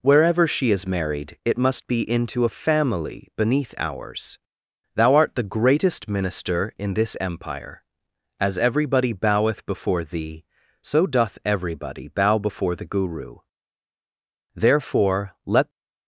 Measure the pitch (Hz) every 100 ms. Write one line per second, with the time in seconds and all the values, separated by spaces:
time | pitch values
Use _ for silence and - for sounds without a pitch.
0 | 135 147 165 170 165 - 127 95 95 90
1 | 78 73 73 - 117 120 131 135 - 117
2 | - 120 117 123 117 - - 156 143 92
3 | 76 55 - - 110 135 135 - 80 67
4 | 53 - - - _ _ _ _ _ -
5 | 120 143 156 - 101 110 120 143 185 -
6 | - 101 95 - - 87 104 - 101 90
7 | 90 - 92 82 78 69 - - _ _
8 | _ _ _ _ 98 92 120 131 147 131
9 | 123 101 107 104 110 113 - 95 - 90
10 | 80 85 78 80 _ _ _ _ - 151
11 | 180 123 110 - 104 101 87 80 71 67
12 | 73 - 98 107 101 - 92 87 85 101
13 | 92 80 62 60 _ _ _ _ _ _
14 | _ _ _ _ _ 90 113 147 - 117
15 | 98 95 101 _ - 113 147 _ _ _